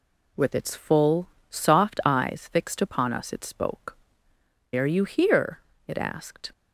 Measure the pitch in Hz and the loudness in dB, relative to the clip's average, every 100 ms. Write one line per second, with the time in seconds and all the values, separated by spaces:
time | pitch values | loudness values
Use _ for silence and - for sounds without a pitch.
0 | _ _ _ - 135 139 - - - 156 | _ _ _ -4 -2 -2 -6 -12 2 4
1 | 151 165 180 _ _ - - 156 214 - | 4 2 -4 _ _ -2 4 6 4 0
2 | 143 131 131 - - 170 - - 196 - | 2 2 -2 -8 -4 -4 -4 -4 -4 -2
3 | 123 120 - - - - - - - - | -2 -4 -8 -12 -14 -6 -6 -6 -16 -18
4 | _ _ _ _ _ _ _ 123 139 180 | _ _ _ _ _ _ _ -2 0 0
5 | 196 - 381 185 - - _ _ - - | 0 0 4 2 0 -10 _ _ -10 -6
6 | 50 - - - - _ _ | -6 -8 -16 -18 -20 _ _